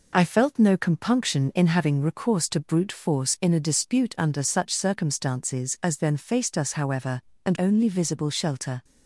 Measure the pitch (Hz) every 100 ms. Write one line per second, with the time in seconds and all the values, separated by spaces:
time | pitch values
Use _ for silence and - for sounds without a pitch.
0 | _ 185 175 214 277 - 214 185 - 160
1 | - 247 - 143 135 - 175 170 156 143
2 | 151 - - 202 - 165 - 165 196 -
3 | - 139 131 - 180 170 151 143 - 247
4 | 240 - 156 143 139 190 175 - 190 202
5 | 156 - 139 127 - 131 127 - 180 151
6 | 156 143 - 247 240 175 139 156 139 135
7 | 131 127 _ _ - 180 185 214 233 180
8 | 165 156 151 - 170 131 - 127 _ _